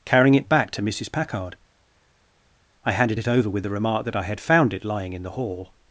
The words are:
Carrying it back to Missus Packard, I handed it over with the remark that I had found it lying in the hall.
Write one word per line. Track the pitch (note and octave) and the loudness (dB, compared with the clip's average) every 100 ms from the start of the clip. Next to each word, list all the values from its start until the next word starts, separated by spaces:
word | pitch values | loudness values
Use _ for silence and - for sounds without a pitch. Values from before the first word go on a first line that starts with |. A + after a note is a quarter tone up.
Carrying | - C3 C3+ | 4 4 6
it | C#3 - | 6 4
back | D#3 G#2 | 0 0
to | - | -4
Missus | G#2 - - | -4 -6 -6
Packard, | - D#3 G#2 F2+ - _ _ _ _ _ _ _ _ _ _ _ _ - | -6 -4 -6 -8 -14 _ _ _ _ _ _ _ _ _ _ _ _ -4
I | |
handed | G2+ A#2+ A2 | 0 0 0
it | A#2 | 2
over | B2 G#2+ | 2 2
with | G2 | -2
the | G2 | -4
remark | G2+ A2 A2 A#2 | -2 -2 -2 -2
that | G#2 | -4
I | |
had | F#2+ G#2 | -4 -8
found | - E3 C3 | 2 4 4
it | F#2+ | 0
lying | G#2+ G#2 F#2 | -6 -6 -6
in | F#2 | -8
the | F#2 - | -10 -8
hall. | A#2 F2+ F#2+ _ _ | -8 -8 -12 _ _